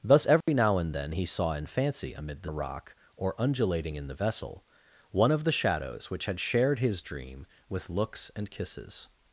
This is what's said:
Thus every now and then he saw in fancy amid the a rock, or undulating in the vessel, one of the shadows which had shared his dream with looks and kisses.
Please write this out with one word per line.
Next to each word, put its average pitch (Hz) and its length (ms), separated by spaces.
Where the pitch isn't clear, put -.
Thus 135 220
every 160 280
now 110 240
and 82 180
then 71 160
he 85 140
saw 82 280
in 73 140
fancy 135 460
amid 76 280
the 90 80
a 80 60
rock, 69 420
or 95 240
undulating 95 560
in 71 120
the 71 60
vessel, 95 520
one 110 200
of 151 120
the 156 80
shadows 73 580
which 90 160
had 90 140
shared 127 400
his 110 220
dream 65 440
with 92 200
looks - 460
and 104 140
kisses. - 580